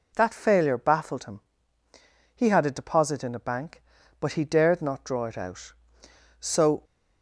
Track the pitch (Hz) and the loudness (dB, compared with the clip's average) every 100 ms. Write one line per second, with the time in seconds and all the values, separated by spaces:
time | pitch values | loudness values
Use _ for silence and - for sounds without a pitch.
0 | _ - 220 - - 190 151 120 - 160 | _ -2 -2 0 2 4 4 0 0 0
1 | - 139 - 101 _ _ _ _ _ - | -2 -10 -10 -18 _ _ _ _ _ -20
2 | _ _ _ _ 233 190 147 135 - 165 | _ _ _ _ 2 4 2 -6 0 0
3 | 151 139 123 120 - 123 156 - _ _ | 2 -2 -6 -8 -8 -8 -10 -18 _ _
4 | _ _ 147 - 147 160 160 175 151 135 | _ _ -6 -4 0 2 4 2 -2 -8
5 | - 127 113 110 92 90 - _ _ _ | -6 -6 -6 -8 -10 -12 -20 _ _ _
6 | - _ _ _ - - 151 151 _ _ | -20 _ _ _ -4 2 2 2 _ _
7 | _ _ | _ _